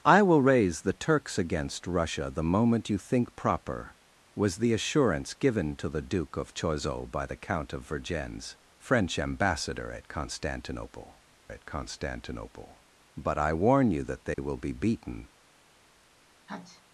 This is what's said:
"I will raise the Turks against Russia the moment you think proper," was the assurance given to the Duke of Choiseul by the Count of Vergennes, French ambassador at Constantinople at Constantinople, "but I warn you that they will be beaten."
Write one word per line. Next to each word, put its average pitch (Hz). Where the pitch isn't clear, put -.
"I 180
will 165
raise 123
the 92
Turks -
against 80
Russia 80
the 80
moment 117
you 104
think 120
proper," 69
was 101
the 113
assurance 101
given 98
to -
the 73
Duke 76
of -
Choiseul 71
by 69
the 71
Count 82
of 65
Vergennes, 65
French 110
ambassador 69
at 57
Constantinople -
at -
Constantinople, -
"but 73
I 76
warn 117
you 71
that 65
they 73
will 69
be 69
beaten." 64